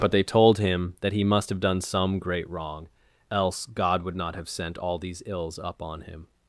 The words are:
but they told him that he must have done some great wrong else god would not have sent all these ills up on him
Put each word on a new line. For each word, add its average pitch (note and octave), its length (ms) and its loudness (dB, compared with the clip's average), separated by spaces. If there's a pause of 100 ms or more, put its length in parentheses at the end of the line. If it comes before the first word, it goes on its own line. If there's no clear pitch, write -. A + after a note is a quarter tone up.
but G2+ 100 2
they G2 120 4
told A2+ 340 6
him F2+ 440 0
that G2 120 0
he G2+ 100 2
must G2+ 260 4
have F#2+ 100 -2
done F#2 200 2
some F#2+ 380 0
great F2 320 -4
wrong D#2+ 380 -8 (420)
else G2 380 0
god F#2 340 2
would F2 140 -6
not E2+ 200 -4
have E2+ 140 -10
sent E2+ 300 -6
all F2 200 -2
these F2+ 280 -8
ills E2+ 320 -6
up - 240 -8
on D#2+ 200 -8
him E2 260 -16 (200)